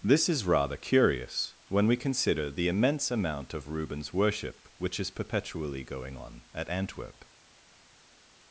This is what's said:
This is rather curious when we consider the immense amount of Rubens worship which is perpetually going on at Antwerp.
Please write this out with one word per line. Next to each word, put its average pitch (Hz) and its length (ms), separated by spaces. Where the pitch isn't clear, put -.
This 135 240
is 135 200
rather 71 300
curious 78 760
when 101 180
we 117 100
consider 92 540
the 85 180
immense 120 440
amount 80 420
of 73 140
Rubens 73 440
worship 98 560
which 92 200
is 95 120
perpetually 76 720
going 65 340
on 60 280
at 80 160
Antwerp. 87 540